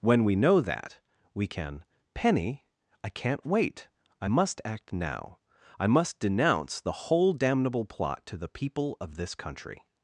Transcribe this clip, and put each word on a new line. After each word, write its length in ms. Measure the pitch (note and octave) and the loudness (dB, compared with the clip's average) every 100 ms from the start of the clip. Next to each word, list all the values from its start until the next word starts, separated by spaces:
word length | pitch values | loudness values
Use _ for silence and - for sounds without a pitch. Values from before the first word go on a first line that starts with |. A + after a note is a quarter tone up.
When 220 | A2 A#2+ | 6 6
we 120 | G#2+ | 6
know 260 | G2 C#3 F#3+ | 6 6 4
that, 380 | - B1 - - _ _ _ | 2 -4 -8 -18 _ _ _
we 100 | G2+ | -6
can" 400 | G2+ - D2 C#2+ - _ _ | -4 -4 -6 -8 -16 _ _
"Penny, 500 | - A#3 D#3 F2 C#3 _ _ _ _ | 0 2 4 2 -6 _ _ _ _
I 60 | G2+ | -12
can't 360 | - B2 C#3 | -4 -2 -2
wait. 420 | - G#3 - - - _ _ _ | 0 0 0 -4 -20 _ _ _
I 100 | |
must 360 | G2 B2+ F#3+ - | 0 2 0 -4
act 300 | G#2+ A2 - | -8 -10 -8
now. 460 | F#2 E2 A1+ - - _ _ - - | -4 -4 -6 -10 -16 _ _ -20 -2
I 80 | G2+ | 4
must 320 | C#3 E3+ - | 4 2 -4
denounce 640 | G#2 G2 D#3+ F2+ C#2+ - | -2 2 2 0 -2 -6
the 260 | - - - | -6 -8 -2
whole 260 | E3 F#3+ | 2 2
damnable 520 | D#3+ C3 C3+ C3 A#2+ | 2 0 2 0 -2
plot 420 | G#2+ - D#2+ C2+ - | -6 -4 -4 -4 -8
to 100 | F2 | -10
the 120 | E2 | -10
people 480 | - C#3 - C#3+ - | -6 -6 -4 -4 -6
of 140 | D#2+ | -10
this 220 | D2+ F2 - | -8 -8 -6
country. 500 | D2+ C#2 - G1+ _ _ | -10 -10 -14 -16 _ _